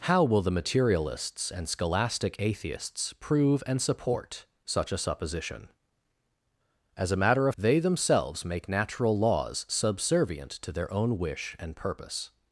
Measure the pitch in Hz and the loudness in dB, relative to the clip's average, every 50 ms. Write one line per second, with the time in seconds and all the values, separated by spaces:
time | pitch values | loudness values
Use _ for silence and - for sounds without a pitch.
0 | - - 180 185 165 123 110 104 90 - 90 87 80 - - 131 131 120 98 80 | 2 4 4 4 6 6 4 4 4 2 0 0 0 0 2 2 4 4 4 4
1 | 78 71 62 - - - _ - - - - 92 85 - - - 90 85 85 95 | 2 -2 -4 -6 -8 -10 _ -8 -8 -6 -4 -6 -4 -6 -4 -2 0 0 2 2
2 | 113 120 - - - 95 - - 101 110 104 - - 76 62 - - - _ - | 0 0 -2 -2 -2 -4 -2 -2 -2 -2 -2 -2 -6 -8 -8 -8 -10 -10 _ -6
3 | - - - _ - - 151 147 143 139 143 135 - - 131 131 - - 139 - | -8 -8 -8 _ -2 0 4 4 6 4 4 2 0 -2 -2 0 0 0 -2 -2
4 | - 170 165 - - _ - - - _ _ _ _ - - - 78 - 98 90 | 0 -2 -2 -2 -4 _ -16 -16 -16 _ _ _ _ -2 0 0 0 0 -2 -2
5 | - 87 78 - 90 78 85 82 - - - 53 - - _ _ _ _ _ _ | 0 -2 -2 -2 -4 -4 -4 -4 -4 -6 -10 -10 -14 -18 _ _ _ _ _ _
6 | _ _ _ _ _ _ _ _ _ _ _ _ _ _ _ _ _ _ _ - | _ _ _ _ _ _ _ _ _ _ _ _ _ _ _ _ _ _ _ -4
7 | 98 87 95 95 95 107 127 131 135 139 139 - 98 110 139 165 160 - 185 - | -2 0 0 2 4 4 4 4 2 2 0 2 2 4 4 4 4 2 0 0
8 | - - 151 107 65 65 82 - - 87 87 90 - - 95 98 107 - - - | 2 2 2 2 2 -2 -8 -8 -6 -4 -4 -4 -4 -2 0 0 0 -2 -2 0
9 | 123 113 107 101 107 113 98 76 65 57 64 - - - - - - 107 104 101 | 2 2 4 4 4 4 4 2 0 -2 -6 -8 -8 -4 -4 0 0 0 0 0
10 | - - 165 175 160 - - 71 71 69 - - - - 80 85 85 - 95 101 | 0 2 2 2 2 0 -2 -8 -8 -12 -12 -10 -10 -6 -4 -4 -4 -2 0 0
11 | 110 120 117 87 87 78 69 - - - - - - 80 78 - - 98 82 - | 2 2 0 0 -2 -4 -4 -6 -8 -12 -10 -10 -10 -10 -10 -6 -6 -6 -6 -6
12 | - - - - - - _ _ _ _ | -10 -10 -10 -10 -10 -12 _ _ _ _